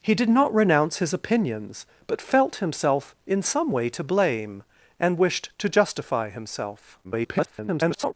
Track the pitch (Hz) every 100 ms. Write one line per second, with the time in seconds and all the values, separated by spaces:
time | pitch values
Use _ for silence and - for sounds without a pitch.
0 | - 208 233 240 285 214 202 147 156 -
1 | 165 180 - 233 160 107 101 - - _
2 | - - - 269 269 - 180 - 147 139
3 | - _ - 196 - 285 330 131 117 -
4 | 143 190 180 113 107 98 - _ _ _
5 | 175 175 180 - - - 202 208 202 -
6 | - 123 110 98 110 - 104 104 - -
7 | 92 113 117 - 160 - 107 160 165 156
8 | -